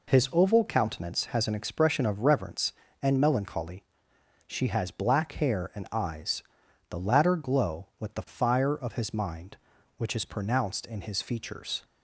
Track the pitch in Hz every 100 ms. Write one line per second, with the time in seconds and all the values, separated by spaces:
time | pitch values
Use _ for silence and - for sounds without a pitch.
0 | - 131 - 165 190 226 214 131 110 -
1 | 90 - - 117 113 107 - - 156 -
2 | 117 101 127 135 92 - - _ _ _
3 | 139 135 147 127 101 - 82 92 _ _
4 | _ _ _ _ _ - 95 104 90 -
5 | 101 139 165 - 147 101 87 104 95 113
6 | 90 78 76 - _ _ _ _ _ 87
7 | 95 127 170 175 131 135 92 80 - _
8 | 107 - - - 120 123 135 147 120 -
9 | 113 107 95 82 87 - _ _ _ _
10 | 117 110 - - 101 127 117 - - 110
11 | 107 101 - 117 - - - - _ _